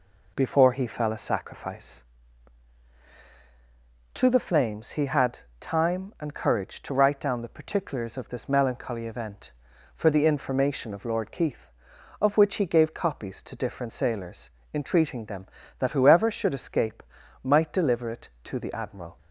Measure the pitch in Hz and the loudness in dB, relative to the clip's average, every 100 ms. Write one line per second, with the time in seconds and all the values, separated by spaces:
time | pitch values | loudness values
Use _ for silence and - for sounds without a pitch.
0 | _ _ - - 131 143 131 123 120 - | _ _ -12 -4 0 6 6 4 -6 -2
1 | 110 110 - 117 - - 95 98 - - | -2 -2 -4 -4 -4 -12 -10 -10 -12 -14
2 | _ _ _ _ - _ _ _ _ _ | _ _ _ _ -20 _ _ _ _ _
3 | - - - - - _ _ _ _ _ | -20 -20 -20 -20 -20 _ _ _ _ _
4 | _ - 254 233 - 165 117 107 - - | _ 0 2 2 2 2 2 -2 -6 -4
5 | 139 143 127 - - _ - 160 170 180 | 0 2 0 -2 -20 _ -4 0 0 -2
6 | 190 - 147 - 156 113 92 - - 135 | -8 -10 -12 -4 0 0 -2 -10 -4 2
7 | 139 147 143 120 117 - - 202 - 131 | 2 2 -4 -4 -6 -10 -4 -4 -2 -6
8 | 117 131 - 120 - 139 135 120 - 117 | -4 -6 -8 -8 0 2 2 -2 -8 -6
9 | 113 113 110 101 - _ _ - - - | -6 -6 -8 -10 -18 _ _ -20 -20 0
10 | 160 147 156 147 - 135 139 135 117 101 | 4 4 4 2 0 0 0 0 -6 -6
11 | 117 113 110 - 160 - - _ _ - | -2 -2 -4 -2 -4 -4 -20 _ _ -20
12 | - - 208 208 202 - 190 165 160 - | -20 -2 0 4 2 2 2 4 2 0
13 | 165 - 98 - - 120 123 - 120 - | -4 -4 -10 -10 -12 -6 -6 -4 -8 -2
14 | 131 110 90 - - _ _ 151 143 175 | -2 -2 -6 -10 -14 _ _ -6 0 2
15 | 156 127 107 98 98 - - _ 123 143 | 0 -4 -8 -10 -10 -20 -20 _ -2 6
16 | 131 170 220 - 185 139 - - 113 - | 8 8 4 0 -2 -2 -2 0 -2 -4
17 | - - - - 131 147 160 - 151 117 | -20 -20 -20 -10 2 2 4 0 2 0
18 | 120 117 - _ - 127 113 - 107 101 | -2 -8 -14 _ -8 -6 -6 -8 -8 -10
19 | 85 - _ | -14 -14 _